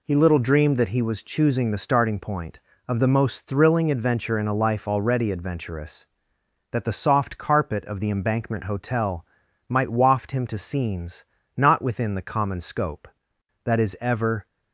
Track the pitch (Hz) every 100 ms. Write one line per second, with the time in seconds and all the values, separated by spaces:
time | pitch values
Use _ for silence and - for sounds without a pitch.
0 | - 143 156 151 120 147 147 127 107 120
1 | 113 107 - - 151 127 120 104 - 127
2 | 113 104 - 95 82 - _ _ - 120
3 | 127 135 135 - - 139 160 165 160 131
4 | 120 117 - 110 107 104 110 110 - 104
5 | 107 123 113 92 90 87 - 80 76 -
6 | - _ _ _ _ _ _ 120 113 -
7 | 156 139 131 - - 147 147 104 - 101
8 | 107 101 95 110 - 107 90 101 - 127
9 | 104 85 _ _ _ _ _ 127 131 117
10 | 131 131 - 135 123 107 - 143 117 95
11 | 87 - _ _ _ - 143 160 131 113
12 | 110 98 - 113 104 90 - - 90 76
13 | - _ _ _ _ _ - 117 110 -
14 | 120 117 113 110 - _ _